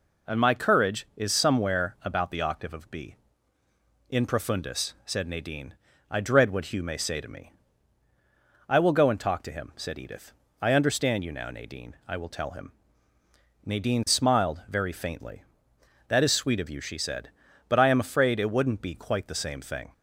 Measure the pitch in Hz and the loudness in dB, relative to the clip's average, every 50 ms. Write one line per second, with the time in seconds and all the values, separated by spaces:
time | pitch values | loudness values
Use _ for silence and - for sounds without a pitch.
0 | _ _ _ _ _ - 110 113 120 123 127 123 - - 214 151 107 95 104 - | _ _ _ _ _ -4 0 2 4 2 2 2 2 4 4 6 4 2 0 -4
1 | - _ _ - 107 101 - - - 156 135 123 104 98 92 90 90 90 - _ | -10 _ _ -6 -4 -2 0 2 4 4 4 4 2 2 2 0 0 -2 -6 _
2 | - - - 92 90 87 - 82 82 78 78 - - 80 80 80 - _ - 82 | -10 -4 -2 -2 -2 -2 -2 -2 -2 -2 -4 -4 -8 -10 -10 -12 -14 _ -12 -12
3 | 67 52 - _ _ _ _ _ _ _ _ _ _ _ _ _ _ _ _ _ | -12 -12 -16 _ _ _ _ _ _ _ _ _ _ _ _ _ _ _ _ _
4 | _ _ - 123 123 - 123 110 - - 110 95 80 67 62 - - - - _ | _ _ 0 0 0 2 0 -2 0 0 -2 -2 -4 -6 -6 -6 -6 -6 -8 _
5 | _ - - 104 90 85 85 82 82 85 78 73 67 64 - _ _ _ _ _ | _ -6 -6 -4 -4 -4 -6 -8 -8 -8 -10 -10 -12 -14 -18 _ _ _ _ _
6 | _ _ 107 104 101 - 123 139 127 104 92 95 85 - - 98 87 85 78 76 | _ _ -6 -4 0 6 6 6 6 6 2 -4 -4 -2 -4 -4 -4 -4 -4 -4
7 | - - 82 76 60 - 52 50 50 - _ _ _ _ _ _ _ _ _ _ | -4 -4 -4 -4 -6 -8 -16 -18 -20 -20 _ _ _ _ _ _ _ _ _ _
8 | _ _ _ _ _ _ _ _ _ _ _ _ _ - 131 151 170 180 151 156 | _ _ _ _ _ _ _ _ _ _ _ _ _ 2 4 4 4 6 6 6
9 | 151 131 110 101 - 101 90 85 - - 78 80 73 - - - - - 82 73 | 6 6 4 2 0 -2 -2 -2 -6 -10 -10 -10 -10 -12 -14 -12 -10 -10 -8 -10
10 | 65 58 53 - - - _ _ _ _ _ _ 107 113 131 143 143 135 - - | -10 -12 -14 -16 -16 -20 _ _ _ _ _ _ 2 4 4 4 4 4 2 2
11 | - 127 117 101 87 85 76 65 58 60 62 57 58 57 69 64 60 60 - _ | 0 2 0 0 -2 -4 -8 -8 -8 -10 -10 -12 -14 -12 -14 -14 -14 -16 -18 _
12 | _ - 92 90 82 82 - - 78 69 - - 50 - _ _ _ _ _ _ | _ -8 -8 -8 -8 -8 -6 -6 -6 -6 -6 -12 -14 -16 _ _ _ _ _ _
13 | _ _ _ _ _ _ _ _ _ _ _ _ _ 101 104 107 98 123 120 120 | _ _ _ _ _ _ _ _ _ _ _ _ _ -4 -4 -2 0 0 0 0
14 | 113 - - - 127 127 127 117 98 82 78 85 - - 101 101 98 90 85 - | 2 2 2 2 4 4 4 4 4 2 -2 -6 -10 -4 -2 -2 -2 -2 -4 -6
15 | - 85 80 - - 58 50 - - _ _ _ _ _ _ _ _ _ _ _ | -6 -8 -6 -8 -12 -14 -14 -16 -18 _ _ _ _ _ _ _ _ _ _ _
16 | _ _ 110 127 147 147 - - - 135 120 95 87 78 76 71 - - 85 78 | _ _ 2 2 4 4 2 0 0 0 -2 -2 -2 -6 -8 -10 -10 -10 -8 -8
17 | - - 65 62 - - _ _ _ _ _ _ _ _ 120 117 131 135 131 127 | -6 -6 -6 -8 -10 -14 _ _ _ _ _ _ _ _ 4 6 6 6 6 4
18 | 117 - - 147 135 127 120 107 104 107 104 127 135 131 113 104 - 92 80 - | 2 0 2 4 4 4 4 2 0 0 2 0 0 0 -2 -2 -4 -8 -8 -8
19 | - - 110 98 - - 76 - - 78 71 65 - - 76 64 58 - _ _ | -4 -2 -2 -2 -2 -6 -8 -6 -6 -6 -8 -8 -8 -8 -8 -8 -8 -14 _ _